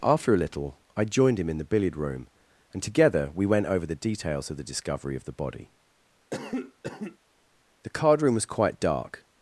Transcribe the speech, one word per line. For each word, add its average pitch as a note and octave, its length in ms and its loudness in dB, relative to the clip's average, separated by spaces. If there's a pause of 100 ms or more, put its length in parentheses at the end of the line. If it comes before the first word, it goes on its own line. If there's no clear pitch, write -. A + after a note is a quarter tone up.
After C3 300 4
a G2 40 6
little C#2+ 420 -4 (180)
I G#2+ 80 2
joined B2 340 2
him E2 100 -2
in D#2+ 80 -2
the D2+ 80 -4
billiard F#2 300 0
room, C2+ 320 -6 (460)
and F#2+ 80 -6
together G2 520 2
we F#2 120 0
went G2+ 220 2
over F2+ 180 0
the D#2+ 240 -4
details D#2 400 -4
of D2 80 -6
the C#2+ 60 -10
discovery C#2 520 -6
of C2 100 -10
the D2 60 -10
body. - 400 -8 (2000)
The A#2 60 -12
card D3+ 340 4
room B2+ 120 4
was G#2+ 100 0
quite - 340 0
dark. - 480 -2 (160)